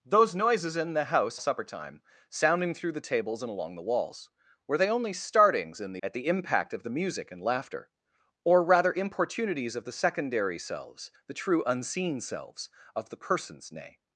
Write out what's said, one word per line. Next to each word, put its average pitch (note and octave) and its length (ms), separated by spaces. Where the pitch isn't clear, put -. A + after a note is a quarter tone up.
Those G3+ 280
noises F3+ 420
in E3 200
the D3 100
house B2+ 340
supper B2 260
time, D2+ 380
sounding E3+ 420
through E3 200
the D3+ 100
tables A2 400
and A#2+ 80
along F2+ 240
the E2+ 80
walls: G2 480
were D3 120
they F#3+ 100
only A3+ 240
startings C#3+ 680
in G2 140
the F#2 100
at F#2+ 120
the B2+ 120
impact E3 460
of G#2 100
the A#2 80
music C#3 400
and F2+ 120
laughter; B2 480
or F3 180
rather F3 300
importunities F3+ 840
of A2 80
the A#2+ 80
secondary A#2+ 680
selves, - 540
the C#3 60
true E3 320
unseen B2+ 560
selves, - 480
of A2+ 140
the - 80
persons, - 560
nay! D2 260